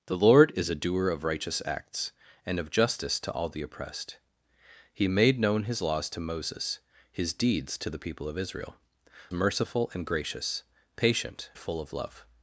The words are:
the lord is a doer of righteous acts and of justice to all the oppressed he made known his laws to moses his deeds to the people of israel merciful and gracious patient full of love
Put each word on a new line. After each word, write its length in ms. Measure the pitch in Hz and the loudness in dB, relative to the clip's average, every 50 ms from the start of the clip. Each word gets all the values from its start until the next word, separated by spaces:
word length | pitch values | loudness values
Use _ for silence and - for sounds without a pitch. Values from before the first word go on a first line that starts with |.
| _ | _
the 100 | - 95 | -4 0
lord 340 | 90 98 110 123 143 156 156 - | 6 8 10 12 10 10 8 6
is 140 | - 85 85 | -4 -2 -2
a 60 | 85 | -2
doer 340 | 73 - 90 90 92 95 95 | -2 -2 0 0 2 0 0
of 140 | 85 73 78 | 0 0 -2
righteous 380 | 80 80 78 - 85 - - - | -2 -2 -2 -4 -6 -6 -4 -4
acts 460 | 73 73 - - _ - - - - _ _ - - - _ _ | -4 -4 -6 -8 _ -8 -8 -8 -8 _ _ -20 -20 -20 _ _
and 140 | 90 90 | -4 -4
of 140 | 87 80 76 | -4 -4 0
justice 480 | - 110 113 117 - - - 69 - - | 2 2 2 2 0 -6 -4 -4 -4 -4
to 120 | - - | -4 -6
all 180 | - 64 85 82 | -4 -4 -4 -4
the 120 | - 80 | -4 -8
oppressed 560 | 73 71 - - 67 - - - - - - _ _ _ _ _ _ _ _ _ _ - - - - _ _ | -8 -8 -8 -10 -10 -10 -10 -12 -12 -14 -16 _ _ _ _ _ _ _ _ _ _ -20 -20 -20 -20 _ _
he 140 | - 101 | 0 2
made 320 | 92 92 101 110 131 131 120 | 2 6 6 6 6 6 4
known 240 | 110 104 107 107 107 | 2 2 2 0 0
his 180 | 110 120 - | -2 -4 -2
laws 280 | 90 80 78 76 78 - | -2 0 0 -2 -2 -6
to 80 | - 85 | -8 -6
moses 600 | 82 82 82 80 78 - - - - - - - _ _ _ - _ _ | -6 -4 -4 -6 -6 -8 -8 -8 -8 -8 -8 -10 _ _ _ -20 _ _
his 220 | _ - 90 85 - | _ -4 -4 -4 -2
deeds 440 | - 120 123 104 76 67 67 - - | 0 0 0 0 0 -2 -6 -8 -8
to 100 | - 85 | -6 -8
the 100 | 76 78 | -8 -6
people 280 | - 85 76 - 73 | -8 -8 -8 -6 -8
of 100 | 76 76 | -6 -4
israel 400 | 90 95 - - - - - - _ _ _ _ _ _ _ - - - - | -6 -6 -6 -6 -8 -10 -10 -12 _ _ _ _ _ _ _ -20 -20 -12 -6
merciful 580 | 92 87 95 101 - - 113 - - 120 117 - - | 0 2 2 2 2 0 -4 0 0 0 0 0 -2
and 120 | 90 82 | -8 -4
gracious 560 | - 85 78 73 - - - - - - - _ _ _ _ _ _ _ | -2 -2 -2 -2 -4 -8 -8 -6 -8 -8 -8 _ _ _ _ _ _ _
patient 540 | - 120 120 113 - - - - - - - _ | 0 2 2 2 2 -4 -6 -10 -14 -18 -18 _
full 240 | - - - 85 80 | -10 -6 -4 -4 -4
of 120 | 76 - | -4 -4
love 320 | - 69 - - - - - _ _ _ | -6 -6 -6 -6 -10 -20 -20 _ _ _